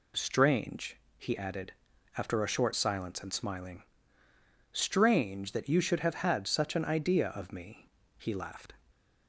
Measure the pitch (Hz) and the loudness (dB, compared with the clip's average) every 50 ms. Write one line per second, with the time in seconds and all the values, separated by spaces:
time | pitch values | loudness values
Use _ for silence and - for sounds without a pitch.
0 | _ _ - - - - - 131 131 151 139 110 - - - - - - - - | _ _ -8 -6 -6 0 4 6 6 6 6 2 0 -4 -8 -8 -10 -10 -12 -16
1 | _ _ _ _ - - - - 98 95 95 98 95 - - _ _ _ _ _ | _ _ _ _ -4 -4 -4 -2 -4 -6 -6 -6 -8 -10 -14 _ _ _ _ _
2 | _ _ _ - 104 - 120 110 107 98 - - 127 113 - - - 107 101 95 | _ _ _ -6 -2 0 0 0 0 0 2 2 2 2 2 0 0 0 0 -2
3 | 92 90 90 - - 98 - - - 104 95 92 92 92 90 92 - _ _ _ | -4 -6 -8 -8 -8 -6 -6 -4 -4 -4 -4 -6 -8 -10 -12 -14 -16 _ _ _
4 | _ _ _ _ _ _ _ _ _ _ _ _ _ _ - - - - - 190 | _ _ _ _ _ _ _ _ _ _ _ _ _ _ -4 -4 -4 0 4 6
5 | 214 233 233 165 117 98 98 98 98 98 - 113 - - 151 180 170 - 180 160 | 6 8 6 4 2 0 -4 -6 -8 -4 -4 -4 0 2 2 2 4 2 0 2
6 | - 165 160 - - 185 143 107 98 - - - 151 - - 170 160 - 156 160 | 0 -2 -2 0 0 0 0 0 0 -2 0 0 0 0 0 -2 0 0 0 0
7 | 151 180 190 175 113 92 - 101 92 - 101 92 90 98 110 - - _ _ _ | 2 2 2 2 2 0 -2 -6 -8 -8 -10 -10 -10 -12 -16 -18 -20 _ _ _
8 | _ _ _ - - 120 104 95 87 82 - - - - - - _ _ _ _ | _ _ _ -8 -6 -4 -4 -4 -6 -8 -10 -14 -18 -18 -20 -20 _ _ _ _
9 | _ _ _ _ _ | _ _ _ _ _